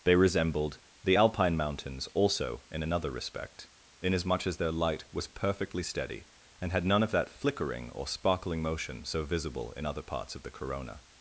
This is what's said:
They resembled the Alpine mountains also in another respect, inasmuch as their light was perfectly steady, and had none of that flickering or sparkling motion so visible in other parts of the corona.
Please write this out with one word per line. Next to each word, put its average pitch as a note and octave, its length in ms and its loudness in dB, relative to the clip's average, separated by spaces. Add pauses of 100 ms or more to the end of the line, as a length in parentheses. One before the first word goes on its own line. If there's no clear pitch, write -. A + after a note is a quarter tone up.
They F2+ 120 8
resembled E2 640 4 (240)
the F#2 140 6
Alpine G2 420 6
mountains C#2 560 -4
also C#2 480 2 (100)
in D#2+ 120 -4
another D#2+ 280 -2
respect, - 560 -10 (340)
inasmuch F#2 460 0
as F2 100 -2
their E2 140 0
light E2 400 0
was E2 160 -4
perfectly F#2 560 -4
steady, C2 460 -6 (340)
and F2+ 100 -4
had F2+ 140 0
none G2+ 180 4
of A2 80 0
that F2 180 2
flickering B1+ 640 -4
or C#2 160 -8
sparkling F2+ 540 0
motion D#2+ 440 -4
so D#2+ 200 -2
visible C#2 520 -4
in D2+ 80 -6
other D2 180 -4
parts - 320 -8
of C#2+ 80 -12
the A#1 80 -10
corona. C2+ 500 -8 (200)